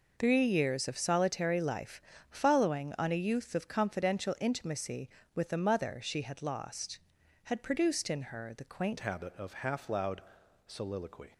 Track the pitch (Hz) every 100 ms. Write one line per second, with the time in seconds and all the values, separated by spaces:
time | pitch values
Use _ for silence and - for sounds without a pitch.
0 | _ _ 233 262 254 180 139 131 - -
1 | - 175 185 - 170 175 156 113 - -
2 | - - - - 277 294 196 143 143 -
3 | 165 170 190 240 - 170 - - 214 -
4 | 185 196 - - 226 247 165 147 - 123
5 | 131 - _ - 165 165 190 226 117 123
6 | - 151 123 139 151 127 - - - -
7 | _ _ _ _ - 240 - 269 339 -
8 | - 147 131 113 113 113 - - - 220
9 | - 90 87 - 95 - 131 139 - 107
10 | 95 92 - - _ _ - - 101 98
11 | 85 - 69